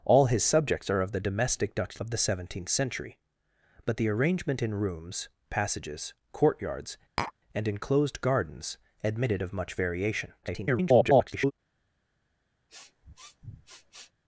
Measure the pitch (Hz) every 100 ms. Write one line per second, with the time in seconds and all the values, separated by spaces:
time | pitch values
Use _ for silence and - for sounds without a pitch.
0 | - 127 131 113 - 156 143 80 - 98
1 | 95 98 98 101 123 - 104 - 90 -
2 | 113 113 - 92 90 101 87 - 135 -
3 | - - _ _ _ _ _ - - 117
4 | 110 107 147 180 - 131 113 101 104 82
5 | 85 - - _ _ 107 101 85 76 73
6 | - _ _ - 151 - 90 67 - -
7 | _ - - _ _ 104 110 104 - 139
8 | 147 - - 131 80 67 - - _ _
9 | 107 110 123 95 92 95 87 - 90 87
10 | 104 - - - - 87 101 123 180 120
11 | - 131 - - 139 - _ _ _ _
12 | _ _ _ _ _ _ _ - - _
13 | - - - _ - - - - _ -
14 | - _